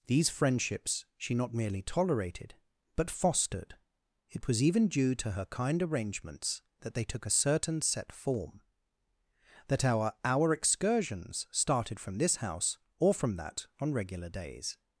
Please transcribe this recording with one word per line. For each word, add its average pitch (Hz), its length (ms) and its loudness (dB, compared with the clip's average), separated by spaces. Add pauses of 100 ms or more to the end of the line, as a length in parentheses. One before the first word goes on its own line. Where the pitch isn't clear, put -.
These 143 240 4
friendships - 760 0 (120)
she - 180 -2
not 120 180 -2
merely 107 280 -2
tolerated, 127 720 -2 (400)
but 165 160 0
fostered; - 640 0 (540)
it - 180 -6
was 117 160 2
even 196 240 4
due 131 280 2
to 113 160 -4
her 95 140 -4
kind 147 380 -2
arrangements 107 800 -6 (160)
that - 160 -10
they 120 80 -2
took - 240 -6
a - 100 2
certain 156 440 2
set - 300 -2
form, - 500 -4 (1040)
that 135 180 2
our 110 280 2 (120)
our 147 280 4
excursions 185 1000 0
started 120 480 2
from 95 180 -6
this 165 200 2
house 85 420 -2 (180)
or 190 160 6
from 117 220 0
that - 320 -8 (120)
on 147 140 -2
regular 92 360 -4
days. 76 500 -8 (220)